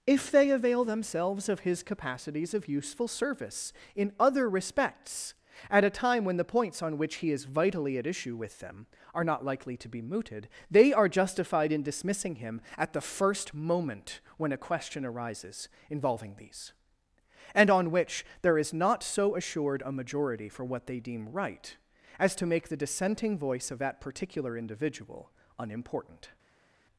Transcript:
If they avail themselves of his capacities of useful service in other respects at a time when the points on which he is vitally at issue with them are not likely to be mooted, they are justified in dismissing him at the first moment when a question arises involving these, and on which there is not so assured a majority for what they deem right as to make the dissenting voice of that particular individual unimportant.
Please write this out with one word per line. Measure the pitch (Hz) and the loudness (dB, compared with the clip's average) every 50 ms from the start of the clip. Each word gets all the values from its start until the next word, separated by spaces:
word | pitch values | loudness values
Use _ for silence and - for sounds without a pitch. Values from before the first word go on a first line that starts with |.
| _ | _
If | - 277 269 - - | 6 4 4 4 6
they | - 285 285 277 | 6 6 8 8
avail | 277 254 233 240 240 247 | 4 4 4 2 4 2
themselves | 247 226 214 226 214 - - 165 175 185 202 196 196 220 | 2 0 0 -2 -4 -4 -2 0 0 0 -2 -2 -2 -2
of | 202 - | -2 0
his | - 185 175 170 | 0 -2 -2 -2
capacities | - - 202 - - 131 127 127 - 156 143 151 170 170 220 | -2 -8 -8 -6 -4 -6 -6 -6 -8 -6 -4 -4 -4 -2 -2
of | 208 - - | -4 -2 -2
useful | 143 143 143 - - - 240 | -4 -2 -4 -6 -6 -6 -6
service | 226 - - 226 285 262 - 127 101 - - - - - - - - _ | -4 -2 -2 -2 -2 -2 -6 -8 -10 -10 -10 -10 -10 -12 -16 -20 -12 _
in | 202 202 202 202 - | -2 -2 -2 2 4
other | 240 277 262 277 254 220 | 4 4 6 4 2 2
respects | 185 190 185 - - 285 262 - - - - - - - - - - _ _ _ - - - - | 0 0 -2 0 0 0 0 0 -2 -8 -16 -12 -10 -10 -10 -12 -14 _ _ _ -20 -20 -6 4
at | 202 202 202 | 4 6 6
a | 208 | 4
time | 202 - 254 247 247 233 202 | 2 2 2 2 2 2 2
when | 185 180 175 | 0 0 0
the | 170 | -2
points | - - 240 233 185 143 - | 2 2 0 0 0 -4 -4
on | 170 160 156 | -4 -4 -2
which | 147 156 156 - | -2 -2 -2 -2
he | - 175 160 | -2 0 0
is | 147 131 123 | 0 0 -4
vitally | 131 135 151 170 196 180 170 143 139 135 127 | -2 0 2 2 2 2 0 -2 -2 -2 -2
at | 117 | -2
issue | 151 185 - - 131 120 | -2 -4 -4 -6 -6 -6
with | 113 113 98 - - | -6 -6 -8 -10 -14
them | 95 90 92 98 113 _ - _ - - | -14 -14 -14 -16 -18 _ -20 _ -20 -8
are | - 165 170 | -4 -2 0
not | 165 151 123 127 | 0 0 0 0
likely | 139 135 135 - 135 123 | -4 -4 -4 -6 -10 -10
to | 120 - 117 | -10 -10 -10
be | 120 120 | -10 -8
mooted, | 113 120 180 226 220 - 110 107 107 - - - - - | -6 -4 -4 -4 -4 -6 -10 -12 -12 -14 -18 -20 -14 6
they | 165 202 247 285 247 | 8 10 10 10 8
are | 214 208 180 | 6 4 6
justified | - 185 185 185 - - 175 - 180 160 151 151 | 6 4 2 2 2 -2 -2 0 2 2 2 2
in | 156 151 | 2 0
dismissing | 139 147 139 - - 185 202 - - 190 156 | -2 -4 -6 -4 -2 -2 -2 -2 -4 -6 -6
him | 110 117 113 113 117 - - - - | -6 -8 -8 -8 -8 -10 -14 -4 -4
at | 160 - - | -4 -2 -2
the | 147 | -6
first | - - - - 196 196 202 196 - - | -6 -6 -2 2 2 2 2 0 -6 -8
moment | - 147 156 165 170 180 170 139 107 98 - - - - _ - - - | -8 -4 0 2 2 2 2 -2 -6 -8 -10 -14 -14 -14 _ -20 -6 -4
when | 160 147 | -2 -2
a | 135 127 | -2 -4
question | - - 175 156 - - - 151 135 | -2 -4 -4 -4 -2 -8 -8 -6 -6
arises | 127 117 120 120 117 107 - - 92 - - - - _ - - - | -6 -6 -6 -6 -6 -6 -8 -12 -14 -14 -14 -14 -16 _ -20 -12 -8
involving | 151 147 135 135 120 113 110 101 98 | -6 -2 0 0 0 0 -6 -12 -14
these, | 107 113 - - - - - _ _ _ _ _ _ _ _ _ _ _ _ _ - - - - | -16 -20 -18 -16 -16 -18 -18 _ _ _ _ _ _ _ _ _ _ _ _ _ -20 -20 0 6
and | 196 214 202 | 6 8 8
on | 196 185 180 165 | 8 6 4 4
which | 165 180 160 - - - - - - - | 2 2 2 2 -4 -10 -10 -12 -12 0
there | - 180 165 | 4 4 6
is | 156 151 - | 6 4 0
not | - 160 175 202 220 - | 0 2 2 2 2 2
so | - - - - 202 202 - | -2 -4 0 2 2 2 2
assured | 180 - - - 160 147 143 139 135 - | 0 -4 -4 -4 -2 0 0 0 -2 -4
a | 135 | -4
majority | 135 131 127 120 143 143 147 135 117 110 107 104 | -6 -6 -6 -4 -2 0 0 0 -2 -4 -8 -12
for | - - 127 | -10 -10 -6
what | 123 127 120 - | -6 -6 -6 -6
they | - 127 123 | -8 -8 -8
deem | 113 123 120 113 107 107 | -6 -8 -8 -8 -8 -8
right | 135 190 196 127 92 - - - - _ _ _ _ _ _ - - - | -6 -6 -6 -6 -8 -10 -16 -18 -18 _ _ _ _ _ _ -20 -2 0
as | 190 190 185 | 0 0 2
to | - 185 | 0 0
make | 170 170 170 - - | 0 0 0 0 -4
the | 160 | -4
dissenting | 175 147 - - - 190 196 214 - 233 214 208 | -4 -4 -4 -2 -2 -2 -2 0 0 -2 -2 -2
voice | 165 147 135 127 127 - - | -2 -2 -2 -2 -2 -4 -8
of | 139 117 | -6 -4
that | 135 135 131 _ | -4 -4 -4 _
particular | - 139 131 - 196 185 - 160 135 123 117 117 | -12 -12 -8 -8 -8 -6 -4 -6 -4 -4 -6 -6
individual | 117 110 107 101 151 156 - - - - - - - _ _ _ _ _ _ - | -6 -8 -4 -2 -2 -2 -2 -4 -16 -14 -16 -16 -16 _ _ _ _ _ _ -10
unimportant. | 120 110 104 117 123 - - 131 - - 82 - - - - _ _ _ _ _ _ _ _ _ _ _ _ | -8 -6 -6 -8 -8 -6 -6 -6 -6 -8 -20 -20 -20 -20 -20 _ _ _ _ _ _ _ _ _ _ _ _